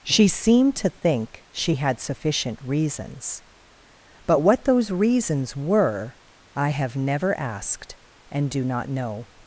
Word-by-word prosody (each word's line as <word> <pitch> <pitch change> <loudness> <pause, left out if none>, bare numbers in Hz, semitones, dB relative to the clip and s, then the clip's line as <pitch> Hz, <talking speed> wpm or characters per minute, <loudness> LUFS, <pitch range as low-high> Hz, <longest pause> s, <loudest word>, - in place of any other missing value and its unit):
She 215 -2 +6
seemed 245 +8 +5
to 190 - +1
think 135 -11 -2
she 165 - 0
had 130 -3 -1
sufficient 140 -4 -2
reasons, 145 +3 -3 0.8
but - - +4
what 210 - +4
those 245 -6 +3
reasons 180 - +1
were 140 - 0 0.4
I 145 +1 0
have 140 -4 -3
never 140 +8 -1
asked 115 -8 -4 0.4
and 145 0 -2
do 135 0 -3
not 125 +1 -4
know." 120 -4 -6
145 Hz, 135 wpm, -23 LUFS, 130-190 Hz, 0.8 s, She